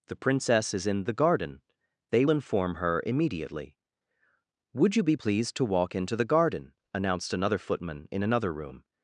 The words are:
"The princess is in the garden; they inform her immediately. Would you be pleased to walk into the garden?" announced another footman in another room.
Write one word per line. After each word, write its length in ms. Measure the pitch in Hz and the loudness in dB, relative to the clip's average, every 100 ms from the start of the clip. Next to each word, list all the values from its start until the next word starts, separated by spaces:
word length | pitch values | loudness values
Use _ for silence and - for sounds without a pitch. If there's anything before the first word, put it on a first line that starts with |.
| _ | _
"The 80 | |
princess 580 | - 131 135 - 113 - | -4 0 0 4 2 2
is 140 | 101 101 | -2 -2
in 180 | 101 | -2
the 80 | 95 | -2
garden; 480 | 110 156 156 78 71 _ _ _ _ _ | 0 2 2 -2 -10 _ _ _ _ _
they 160 | 113 139 | 2 4
inform 460 | 151 - 104 90 85 | 2 2 0 0 0
her 260 | 87 85 - | 0 0 0
immediately. 720 | 131 160 85 73 76 71 _ _ _ _ _ _ _ _ _ _ | 0 0 -2 -6 -8 -10 _ _ _ _ _ _ _ _ _ _
Would 220 | 120 196 220 | 0 2 4
you 80 | |
be 120 | 160 | 2
pleased 420 | 151 107 104 117 - | 0 2 0 0 -2
to 80 | |
walk 300 | 123 92 90 | 0 2 0
into 220 | 98 92 113 | -2 -2 -2
the 80 | |
garden?" 480 | 117 156 165 76 67 _ _ | 2 2 2 -2 -10 _ _
announced 380 | 98 98 90 - | -4 -2 -2 -2
another 260 | 92 101 101 | -2 0 -2
footman 500 | - 92 85 73 80 | -2 -4 -4 -10 -8
in 120 | 98 | -4
another 300 | 104 120 104 | 0 0 -2
room. 320 | 76 71 64 _ _ | -4 -10 -14 _ _